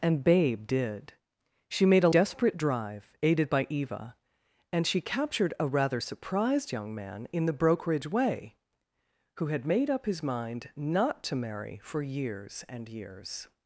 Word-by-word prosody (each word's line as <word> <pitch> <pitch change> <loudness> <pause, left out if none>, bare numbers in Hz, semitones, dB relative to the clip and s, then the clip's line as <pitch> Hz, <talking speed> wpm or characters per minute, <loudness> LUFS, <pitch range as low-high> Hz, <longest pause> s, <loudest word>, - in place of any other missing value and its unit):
And 165 -4 +2
Babe 140 - +4
did. 115 -4 -3 0.6
She 195 - +3
made 190 -1 +8
a 175 - +8
desperate 190 +6 +4
drive, 115 - -3
aided 155 -1 +3
by 135 -2 +2
Eva, 130 -6 -6 0.6
and 170 -1 +1
she 185 +3 +2
captured 240 - -1
a 155 - +2
rather 135 -3 +1
surprised 230 - -1
young 105 +1 -6
man 105 +2 -10
in 165 -1 0
the 165 - +1
brokerage 160 0 +2
way, 250 +8 -1 0.8
who 165 -4 -3
had 150 -1 -3
made 245 - +2
up 265 -3 -1
his 190 -6 -2
mind 120 -4 -5
not 180 - 0
to 145 - -3
marry 110 -4 -7
for 150 +7 -5
years 130 -8 -6
and 120 -3 -11
years. 100 -4 -10
145 Hz, 160 wpm, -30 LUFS, 115-175 Hz, 0.8 s, made